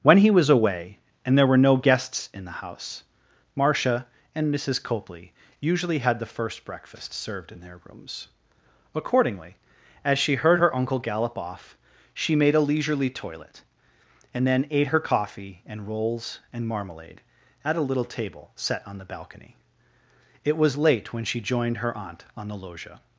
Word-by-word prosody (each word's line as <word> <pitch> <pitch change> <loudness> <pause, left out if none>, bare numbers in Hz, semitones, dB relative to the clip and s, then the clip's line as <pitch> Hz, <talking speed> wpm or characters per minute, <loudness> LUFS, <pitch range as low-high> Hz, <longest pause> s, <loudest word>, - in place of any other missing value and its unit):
When 155 +6 +10
he 210 +2 +8
was 175 -7 +5
away 100 - +3 0.3
and 130 +1 +4
there 140 - +8
were 130 -1 +6
no 135 0 +7
guests 130 -1 +2
in 100 -2 -12
the 90 - -10
house, - - -10 0.5
Marcia 130 -3 +1 0.3
and 155 -1 -1
Missus 140 -3 -1
Copley 90 -6 -7 0.3
usually 170 +1 0
had 125 -2 +1
the 115 - -6
first 115 0 -7
breakfast - - -12
served - - -8
in 90 - -17
their 90 0 -17
rooms. - - -12 0.7
Accordingly, - - 0 0.5
as 140 -1 +2
she 145 - +2
heard 165 +5 +5
her 175 -3 +4
uncle 130 +1 -1
gallop 115 0 -3
off, 90 +1 -10 0.4
she 160 - -1
made 150 0 +5
a 155 - +6
leisurely 145 -2 0
toilet, 80 -10 -12 0.7
and 125 +1 +1
then 130 +2 +2
ate 145 -1 +2
her 160 +3 +3
coffee 100 - -3
and 105 -1 -11
rolls 115 +2 -4
and 120 -1 -5
marmalade 95 -7 -8 0.5
at 155 +2 +1
a 165 - 0
little 135 -3 -1
table 110 -6 -8
set - - -3
on 100 0 -12
the 95 - -15
balcony. - - -15 0.9
It 150 +1 +2
was 155 -3 +2
late 150 -8 +2
when 115 -1 -6
she 120 - -2
joined 120 +1 -1
her 120 0 -3
aunt - - -12
on 105 -1 -9
the 105 - -8
loggia. 90 -4 -13
125 Hz, 170 wpm, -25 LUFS, 105-145 Hz, 0.9 s, When